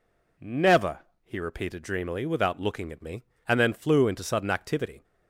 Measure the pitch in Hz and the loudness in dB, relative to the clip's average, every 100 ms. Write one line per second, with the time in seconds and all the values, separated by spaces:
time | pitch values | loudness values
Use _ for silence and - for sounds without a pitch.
0 | _ _ _ _ 101 127 180 170 95 73 | _ _ _ _ -10 0 4 4 4 -6
1 | _ _ _ 95 85 - 92 87 80 92 | _ _ _ -6 -6 -6 -8 -8 -6 -4
2 | 87 87 147 160 95 87 98 101 85 78 | -4 -6 -4 0 0 0 -4 -4 -10 -10
3 | 80 104 _ _ - 120 117 113 151 151 | -12 -12 _ _ 0 4 4 2 2 4
4 | 120 92 92 113 101 95 - 151 127 69 | 4 2 -2 -2 0 -4 -2 -4 -4 -10
5 | _ _ | _ _